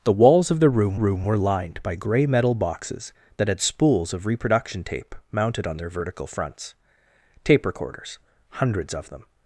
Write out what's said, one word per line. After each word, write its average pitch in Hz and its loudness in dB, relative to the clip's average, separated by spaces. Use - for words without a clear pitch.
The 110 4
walls 135 8
of 165 0
the 156 6
room 104 0
room 98 0
were 104 0
lined 95 -2
by 92 -6
gray 113 0
metal 123 2
boxes - -6
that 104 0
had 98 -2
spools 123 0
of 92 -8
reproduction 110 -2
tape - -10
mounted 107 -2
on 80 -6
their 85 -8
vertical 87 -8
fronts - -10
tape 147 4
recorders, - -10
hundreds 104 -4
of - -10
them. 69 -20